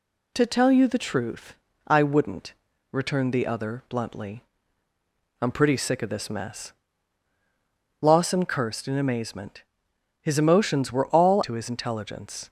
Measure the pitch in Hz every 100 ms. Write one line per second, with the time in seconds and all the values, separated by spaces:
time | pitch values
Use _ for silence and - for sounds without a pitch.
0 | _ _ _ - 233 240 262 262 262 240
1 | - 131 117 - - - _ _ - 151
2 | 147 147 117 92 - _ _ _ _ 131
3 | 135 143 127 123 - 113 110 120 _ 120
4 | 117 - 104 110 _ _ _ _ _ _
5 | _ _ _ _ 120 - 147 131 - 127
6 | 107 104 - 104 101 - - _ _ _
7 | _ _ _ _ _ _ _ _ _ _
8 | 151 160 180 185 180 - 113 - - 135
9 | 139 120 113 95 101 - _ _ _ _
10 | _ _ 160 147 156 180 214 143 127 123
11 | 135 156 180 202 - 117 113 120 123 113
12 | 101 - 104 - -